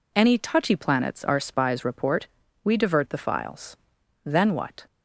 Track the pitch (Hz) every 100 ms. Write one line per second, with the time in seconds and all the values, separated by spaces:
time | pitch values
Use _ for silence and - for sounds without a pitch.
0 | _ 202 233 240 - 320 - 190 - 135
1 | 131 - - 139 - - 131 127 127 -
2 | 135 156 - _ _ _ 208 226 208 156
3 | 143 - - 62 55 - - - _ _
4 | _ _ 151 151 208 147 - - - _